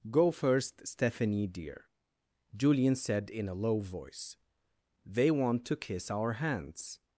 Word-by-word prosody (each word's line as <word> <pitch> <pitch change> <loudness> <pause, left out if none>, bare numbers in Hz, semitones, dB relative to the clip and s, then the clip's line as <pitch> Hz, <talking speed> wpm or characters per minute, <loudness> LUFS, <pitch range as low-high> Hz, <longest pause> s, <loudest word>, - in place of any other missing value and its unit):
"Go 165 +8 +6
first, 135 -5 0
Stephanie 110 -4 0
dear," 90 -5 -12 0.7
Julian 135 +1 +5
said 105 -6 -2
in 110 -3 -5
a 90 - -7
low 110 +3 0
voice; 95 -3 -9 0.7
"they 120 +11 +3
want 120 -5 +1
to 150 - -1
kiss 95 -11 -7
our 110 +3 -1
hands." 115 - -5
115 Hz, 135 wpm, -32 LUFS, 100-135 Hz, 0.7 s, Go